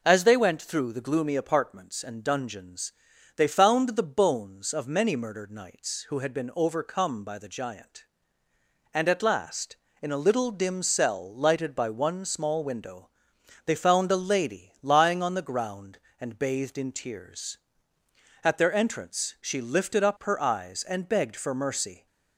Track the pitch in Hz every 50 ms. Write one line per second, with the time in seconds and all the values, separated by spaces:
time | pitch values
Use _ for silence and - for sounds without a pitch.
0 | _ 165 180 185 180 226 240 254 233 185 160 151 - - - 160 131 117 110 120
1 | 110 131 147 165 156 151 143 135 - - 156 143 120 - - 95 92 - - -
2 | - 127 113 113 107 143 143 139 131 113 101 98 92 90 90 - - - _ _
3 | _ _ _ _ - _ _ - 156 143 - - 190 208 233 254 262 247 214 233
4 | 196 151 135 - 202 175 139 117 101 98 95 98 98 - - 156 117 127 151 185
5 | 226 226 160 120 117 110 104 107 104 104 107 107 95 - - _ - - - -
6 | - - 151 135 131 135 120 139 123 123 - 175 160 165 156 165 147 - - 196
7 | 185 165 123 104 101 104 104 104 101 98 - - 131 120 107 - - _ _ -
8 | _ _ _ _ _ _ _ _ _ _ _ _ _ _ _ _ _ _ - 151
9 | 160 175 180 175 214 220 196 113 82 - - - - _ - _ _ _ _ _
10 | - 147 143 143 147 190 214 254 254 247 208 175 185 185 185 185 175 - - -
11 | 156 123 104 92 90 92 104 123 143 156 165 160 165 151 131 120 117 113 110 113
12 | 143 160 175 185 190 - - - 156 151 156 160 151 139 123 113 - 92 92 90
13 | 87 _ _ _ _ _ _ _ _ _ - - _ - 156 - - 180 180 185
14 | 190 180 196 185 185 185 208 196 165 120 101 92 92 _ _ _ - 135 143 151
15 | 160 170 175 180 180 180 180 190 160 - 123 123 117 107 98 101 98 98 95 _
16 | _ _ _ _ 127 120 110 101 139 135 135 131 135 131 _ 139 135 131 127 -
17 | - 127 110 92 90 87 - - - - - _ _ _ _ _ _ _ _ _
18 | _ _ _ _ _ _ _ _ - 165 156 - 165 180 165 208 - 233 - -
19 | 92 - - - - - - _ - - - 135 117 117 135 180 190 - - 208
20 | 196 208 202 _ - 208 202 - 143 131 113 95 90 90 95 - - - 185 185
21 | 180 180 220 202 147 113 104 - - 147 131 127 139 139 127 - - 101 90 -
22 | _ _ _ _ _ _ _